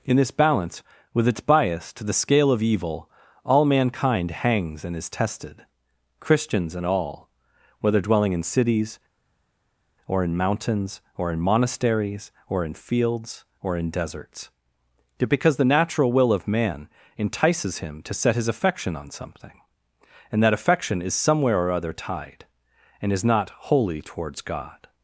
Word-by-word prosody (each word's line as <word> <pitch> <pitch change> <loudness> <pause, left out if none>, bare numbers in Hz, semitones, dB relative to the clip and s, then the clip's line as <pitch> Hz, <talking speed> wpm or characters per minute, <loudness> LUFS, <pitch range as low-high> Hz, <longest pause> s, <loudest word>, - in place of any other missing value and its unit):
In 130 -2 +3
this 135 -2 +3
balance, 150 - +2 0.3
with 115 0 +2
its 125 - +1
bias 140 - +2
to 115 - -12
the 105 -1 -3
scale 140 +7 +5
of 115 -4 +1
evil, 90 -9 -2 0.4
all 140 +3 +6
mankind 130 -8 +1
hangs 85 -7 -1
and 85 0 -6
is 80 - -6
tested, - - -5 0.5
Christians 145 - +1
and 90 -1 -6
all, 95 -1 -3 0.5
whether 105 -1 +3
dwelling 105 -1 +2
in 85 -1 -2
cities, 110 0 0 1.1
or 95 -1 0
in 85 -1 -2
mountains, 100 +2 -2 0.2
or 85 -1 -3
in 80 - -3
monasteries, 110 0 0 0.2
or 95 -3 -1
in 80 -1 -7
fields, 115 +1 -3 0.2
or 90 -2 -3
in 85 -1 -3
deserts; 85 -2 -7 0.7
yet - - 0
because 145 +1 +3
the 140 - +2
natural 145 -1 +3
will 125 -3 +5
of - - -2
man 105 -9 -1 0.3
entices 105 - 0
him 75 -1 -10
to 100 - -7
set 115 +3 +2
his 120 -1 -2
affection 115 - -1
on 70 -1 -13
something, - - -15 0.7
and 110 - +2
that 110 -1 +6
affection 110 - +1
is 95 0 -2
somewhere 150 -8 +3
or 90 0 0
other 85 -2 -3
tied, - - -9 0.6
and 100 -1 0
is 95 +1 -1
not 115 -3 +2
wholly 110 - 0
towards - - -9
God. - - -9
110 Hz, 155 wpm, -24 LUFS, 90-125 Hz, 1.1 s, all